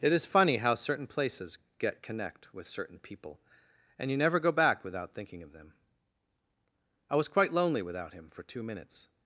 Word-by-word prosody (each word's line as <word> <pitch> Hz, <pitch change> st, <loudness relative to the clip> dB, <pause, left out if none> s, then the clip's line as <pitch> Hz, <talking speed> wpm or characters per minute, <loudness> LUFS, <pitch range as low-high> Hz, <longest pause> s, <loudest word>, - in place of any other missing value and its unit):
It 150 Hz, -, +4 dB
is 170 Hz, -2 st, +3 dB
funny 190 Hz, -10 st, +6 dB
how 120 Hz, +1 st, +3 dB
certain 135 Hz, +5 st, -3 dB
places 120 Hz, -, -5 dB, 0.2 s
get -, -, -3 dB
connect 105 Hz, -6 st, -9 dB
with -, -, -13 dB
certain -, -, -10 dB
people, -, -, -16 dB, 0.6 s
and 130 Hz, -, -4 dB
you 135 Hz, -, 0 dB
never 165 Hz, +5 st, +4 dB
go 170 Hz, 0 st, +3 dB
back 160 Hz, 0 st, +4 dB
without 95 Hz, -1 st, -9 dB
thinking 90 Hz, -4 st, -13 dB
of 75 Hz, -, -20 dB
them. 75 Hz, -1 st, -22 dB, 1.3 s
I -, -, -2 dB
was 150 Hz, +1 st, +2 dB
quite 195 Hz, -3 st, +3 dB
lonely 170 Hz, -, +2 dB
without 90 Hz, -2 st, -9 dB
him 80 Hz, -3 st, -18 dB
for -, -, -15 dB
two 120 Hz, -, -11 dB
minutes. 110 Hz, -6 st, -12 dB
120 Hz, 190 wpm, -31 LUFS, -, 1.3 s, funny